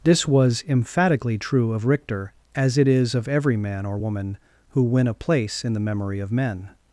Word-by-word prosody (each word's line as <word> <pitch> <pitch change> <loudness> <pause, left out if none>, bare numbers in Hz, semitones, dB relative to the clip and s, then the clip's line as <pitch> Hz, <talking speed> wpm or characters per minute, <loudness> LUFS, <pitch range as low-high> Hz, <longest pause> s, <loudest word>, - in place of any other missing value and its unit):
This 165 0 +5
was 130 -4 +4
emphatically 130 -1 +1
true 115 +2 0
of 110 0 -4
Richter, 115 -8 -1 0.2
as 135 -1 +1
it 140 -1 +5
is 130 -3 +3
of 125 -3 -2
every 140 -2 +1
man 100 -2 -5
or 100 0 -5
woman 100 -2 -5 0.3
who 135 - +2
win 125 +1 +3
a 115 - -1
place 125 -4 -2
in 115 - -1
the 105 - -2
memory 100 -2 -4
of 100 +1 -7
men. 115 -7 -3
120 Hz, 200 wpm, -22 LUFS, 105-135 Hz, 0.3 s, This